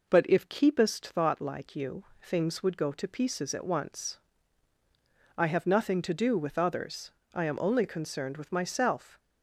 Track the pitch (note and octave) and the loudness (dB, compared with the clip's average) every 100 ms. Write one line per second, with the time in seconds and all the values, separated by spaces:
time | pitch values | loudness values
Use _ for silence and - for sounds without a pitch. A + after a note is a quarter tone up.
0 | _ F3+ - F#3 - - D4 D4 G#3+ - | _ 4 6 4 2 2 4 6 2 0
1 | - - D#3+ D3 C#3 C#3 C#3 D3+ C3+ F#3+ | -6 0 0 0 -6 -8 -10 -8 -8 -8
2 | - - - F3+ E3 - F#3+ F3+ D3 C#3+ | -14 -20 -4 -2 0 -2 -4 0 -4 -2
3 | F#3 - B3+ - C#3 - F3+ E3 - - | -8 -4 -4 -2 -6 -6 -2 -2 -4 -10
4 | - - _ _ _ _ _ _ _ _ | -12 -12 _ _ _ _ _ _ _ _
5 | _ _ _ - E3 E3+ F3+ G3+ A3 F#3 | _ _ _ -2 2 2 4 2 2 -2
6 | E3+ D#3+ A#3+ G#3 C#3+ - F3 A#2+ - - | -2 0 2 0 -2 0 0 -2 -8 -12
7 | - _ _ - D#3+ D3 F3+ B3+ G3 E3 | -14 _ _ -4 -2 0 0 0 0 -4
8 | D3+ - C3 D3 D3 F3+ F3+ - B3 D3 | -6 -6 -6 -8 -6 -4 -4 -2 0 -2
9 | - - _ _ | -8 -20 _ _